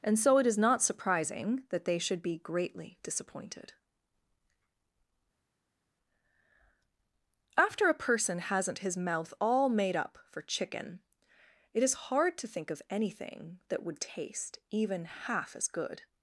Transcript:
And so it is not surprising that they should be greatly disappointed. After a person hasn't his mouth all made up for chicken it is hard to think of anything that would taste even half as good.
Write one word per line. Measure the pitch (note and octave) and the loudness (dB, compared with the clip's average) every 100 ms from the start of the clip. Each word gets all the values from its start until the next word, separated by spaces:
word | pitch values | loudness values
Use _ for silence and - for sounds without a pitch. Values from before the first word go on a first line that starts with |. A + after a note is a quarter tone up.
And | A3 A3 | 2 4
so | C#4 C4+ | 6 6
it | B3 | 6
is | G#3 | 4
not | A3+ B3 | 4 4
surprising | - - G3+ F3 D#3+ - E3+ C4 - | 2 0 0 2 0 -2 -2 -2 -2
that | F3 | -4
they | F3 E3+ | 0 0
should | E3+ F3+ | 0 -2
be | E3+ E3 | -2 -6
greatly | - E3+ F3+ - E3 - | -4 -4 -4 -8 -16 -14
disappointed. | - - - - - - - _ _ _ _ _ _ _ _ _ _ _ _ _ _ _ _ _ _ _ _ _ _ _ _ _ _ _ _ _ _ _ _ _ _ _ _ _ _ - | -8 -8 -8 -14 -14 -14 -16 _ _ _ _ _ _ _ _ _ _ _ _ _ _ _ _ _ _ _ _ _ _ _ _ _ _ _ _ _ _ _ _ _ _ _ _ _ _ 4
After | G#4 - F#4+ | 4 6 4
a | |
person | D#4 - A3+ - F3 | 4 2 2 2 -2
hasn't | - F#3+ F#3+ F3+ | 0 0 0 -4
his | G3 F3+ | -4 -2
mouth | F3+ E3 E3 - | -2 -2 -4 0
all | G#3+ B3+ C4+ | 2 4 4
made | A3 F#3+ E3+ | 4 2 0
up | - - _ | -4 -8 _
for | - | -14
chicken | - - - - - F3+ _ _ _ _ - _ _ | -6 -4 -4 -6 -10 -14 _ _ _ _ -20 _ _
it | A3 | 2
is | B3+ | 2
hard | - - C4 F4 F4 | 0 0 2 2 0
to | A3 | -8
think | F3 D3+ | -8 -6
of | D#3 - | -8 -4
anything | G3+ G#3+ - - - E3 F3+ _ | -2 -2 -4 -12 -12 -14 -16 _
that | F#3 | -4
would | E3+ D3+ | -4 -8
taste | - - D3+ - - - _ | -8 -8 -8 -8 -10 -14 _
even | G#3+ G#3+ F#3 | -2 0 -2
half | E3 - - G#3 - | -6 -10 -4 -4 -4
as | - - | -6 -4
good. | E3+ - - - _ | -4 -6 -8 -16 _